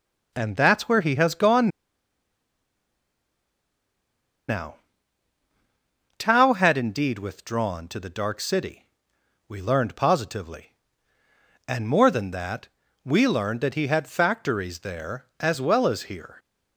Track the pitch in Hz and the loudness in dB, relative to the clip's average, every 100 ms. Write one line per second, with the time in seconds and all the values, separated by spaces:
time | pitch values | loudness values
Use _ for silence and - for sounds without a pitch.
0 | _ _ _ - 110 98 147 208 - 226 | _ _ _ -6 -6 2 2 2 2 0
1 | 156 131 165 - 208 240 226 - _ _ | 2 2 0 4 4 4 2 -2 _ _
2 | _ _ _ _ _ _ _ _ _ _ | _ _ _ _ _ _ _ _ _ _
3 | _ _ _ _ _ _ _ _ _ _ | _ _ _ _ _ _ _ _ _ _
4 | _ _ _ _ - 104 78 - _ _ | _ _ _ _ -6 -6 -6 -14 _ _
5 | _ _ _ _ _ _ _ _ _ _ | _ _ _ _ _ _ _ _ _ _
6 | _ _ - 233 269 202 180 139 117 104 | _ _ 2 6 6 6 4 4 -2 -2
7 | 147 104 98 - - 117 107 85 85 110 | -2 -2 -8 -10 -6 -2 -2 -4 -10 -10
8 | 92 85 104 104 - 190 98 - _ _ | -10 -4 -4 -4 -2 -2 -2 -14 _ _
9 | _ _ _ _ _ 101 92 135 113 - | _ _ _ _ _ -10 -2 0 0 0
10 | 139 170 107 107 80 80 - _ _ _ | 0 0 -2 -10 -10 -14 -18 _ _ _
11 | _ _ _ _ _ _ - 117 110 160 | _ _ _ _ _ _ -8 -6 0 4
12 | 254 143 98 90 90 117 - _ _ _ | 4 2 -4 -6 -6 -8 -12 _ _ _
13 | 131 170 262 139 101 117 139 156 139 156 | 0 2 2 2 -2 -2 -4 -2 0 -2
14 | 151 - 175 226 - 107 90 87 101 85 | -2 0 0 0 -2 -2 -4 -8 -10 -8
15 | 80 127 _ _ 160 147 135 233 220 104 | -10 -10 _ _ -4 -2 0 2 2 -2
16 | - 90 - - _ _ _ | -8 -12 -12 -20 _ _ _